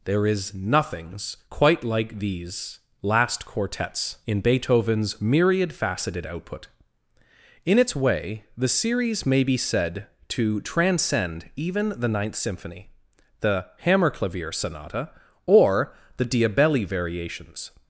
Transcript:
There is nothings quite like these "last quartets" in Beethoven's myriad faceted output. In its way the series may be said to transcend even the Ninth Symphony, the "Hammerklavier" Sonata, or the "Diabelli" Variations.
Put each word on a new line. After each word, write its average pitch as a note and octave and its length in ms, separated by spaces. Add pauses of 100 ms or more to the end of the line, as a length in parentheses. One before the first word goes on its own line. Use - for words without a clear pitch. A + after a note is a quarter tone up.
There G#2 200
is G#2 280
nothings G2 840 (120)
quite D#3 340
like A2 360
these F#2 600 (220)
"last A2+ 440
quartets" - 800
in G#2 140
Beethoven's A2+ 800
myriad E3+ 500
faceted F2+ 540
output. E2 420 (960)
In G3 140
its A#3+ 180
way G#2+ 480 (120)
the B2+ 120
series A#3 580
may C3+ 160
be C3 140
said F#2+ 500 (220)
to G#2+ 320
transcend C3 960
even F#3 440
the A#2+ 80
Ninth G#2 280
Symphony, F2+ 540 (500)
the G2 260 (180)
"Hammerklavier" G2+ 720
Sonata, E2 560 (360)
or C#3 480 (220)
the B2+ 100
"Diabelli" A#2 600
Variations. F2 840 (200)